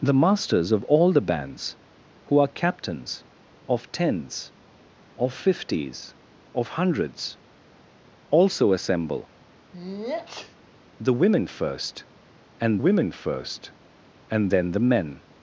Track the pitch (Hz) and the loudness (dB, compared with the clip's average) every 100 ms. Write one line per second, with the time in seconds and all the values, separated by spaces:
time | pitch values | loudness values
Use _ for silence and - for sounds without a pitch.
0 | 135 135 170 202 - 98 87 107 - 151 | 4 4 4 2 2 0 2 0 4 4
1 | 180 160 90 80 69 131 - - - - | 6 4 2 -4 -4 -10 -14 -14 -20 -20
2 | - - - 143 139 - 175 - - 76 | -20 -20 0 2 2 0 -4 -4 -10 -10
3 | 64 - - _ _ - - 120 - - | -10 -14 -16 _ _ -20 -2 -2 -2 -2
4 | 170 95 67 - - _ - - - - | 0 0 -6 -12 -14 _ -20 -20 -20 -20
5 | - - 127 - 190 180 - 82 69 64 | -20 -4 -4 0 0 0 -4 -4 -4 -10
6 | - - _ - - 127 120 - 185 127 | -18 -20 _ -20 -6 -4 -4 -2 0 0
7 | 76 - - - _ - - - - _ | -2 -6 -12 -14 _ -20 -20 -20 -20 _
8 | - - - 160 190 - 113 92 - 87 | -20 -20 2 4 4 4 2 2 0 -2
9 | 78 67 - - - - _ 180 180 202 | -2 -6 -8 -20 -20 -20 _ -14 -12 -10
10 | 226 311 - - - - - - - - | -6 -8 -8 -16 -18 -20 -20 -20 -20 -4
11 | 113 123 196 180 87 - 78 67 - - | 0 2 4 2 0 -4 -4 -4 -10 -12
12 | - - - - - - 113 104 143 208 | -20 -20 -20 -20 -20 -4 0 2 4 4
13 | 98 - - 67 69 - - - - - | 0 -2 -6 -4 -8 -14 -16 -20 -20 -20
14 | - - - 110 98 95 90 95 123 117 | -20 -20 -4 0 2 2 2 0 2 2
15 | 78 67 - - | 0 -10 -20 -20